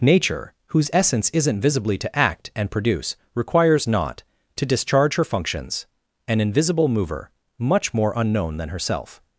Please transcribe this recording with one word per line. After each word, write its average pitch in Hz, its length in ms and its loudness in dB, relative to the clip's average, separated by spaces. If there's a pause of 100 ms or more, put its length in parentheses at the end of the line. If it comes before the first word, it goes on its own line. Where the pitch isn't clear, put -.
Nature, 120 500 2 (140)
whose 151 260 0
essence 160 380 2
isn't 139 300 0
visibly 110 340 2
to - 220 -6
act 120 380 0
and 104 160 -4
produce, 107 440 -2 (200)
requires 160 500 2
not, 92 380 -2 (320)
to 143 100 -4
discharge 135 500 2
her 165 100 2
functions, 80 640 -6 (380)
an 110 140 0
invisible 156 480 2
mover, 82 420 -2 (280)
much - 360 0
more 107 220 0
unknown 107 400 0
than 80 140 -6
herself. 85 520 -6 (160)